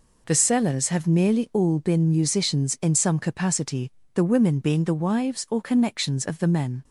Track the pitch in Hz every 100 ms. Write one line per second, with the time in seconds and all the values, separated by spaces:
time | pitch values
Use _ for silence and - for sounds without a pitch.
0 | _ _ - 156 - 240 208 131 - 175
1 | 165 170 190 226 233 214 180 160 175 165
2 | 160 160 156 202 180 143 139 - 170 156
3 | 190 160 170 - 180 170 151 131 127 -
4 | - - 175 247 202 143 151 156 170 156
5 | 175 220 262 247 - 226 - 247 233 -
6 | - 135 - 156 170 170 131 127 -